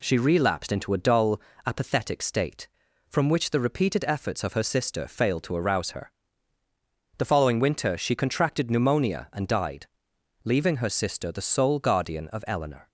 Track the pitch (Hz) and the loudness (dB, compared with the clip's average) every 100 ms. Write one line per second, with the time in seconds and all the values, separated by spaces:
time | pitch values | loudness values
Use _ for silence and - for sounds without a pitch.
0 | - 127 131 170 123 80 - 101 - 98 | 2 2 4 4 4 0 -2 -2 0 0
1 | 123 117 110 104 - - - - 127 131 | 4 4 4 0 -6 -8 -6 -6 -2 -2
2 | - - - - 85 - - _ _ _ | -2 -8 -4 -2 -2 -6 -20 _ _ _
3 | _ - 143 165 - 143 120 - 190 190 | _ 0 2 2 0 0 0 2 0 2
4 | 139 151 - - 98 - 110 131 - - | -2 -2 -4 -4 -2 -2 0 -2 -2 -6
5 | 71 - 110 85 - 87 92 95 - - | -8 0 0 0 -4 -2 0 0 -2 -10
6 | - _ _ _ _ _ _ _ _ _ | -14 _ _ _ _ _ _ _ _ _
7 | _ - 135 143 135 117 139 151 107 87 | _ -6 2 4 4 4 2 2 -2 -2
8 | - 123 135 - 165 - 120 117 127 151 | -4 -2 -2 0 -2 0 0 2 2 2
9 | 123 71 - 101 95 107 82 71 - _ | 0 -2 -8 -8 -2 -2 -2 -8 -18 _
10 | _ _ _ _ 110 127 170 147 113 - | _ _ _ _ 0 2 2 0 -2 -2
11 | 101 - 87 90 - - 131 147 131 95 | -4 -4 -8 -6 -4 0 2 2 2 2
12 | 80 78 80 107 110 95 78 69 - | 0 -6 -6 -8 -6 -6 -6 -12 -18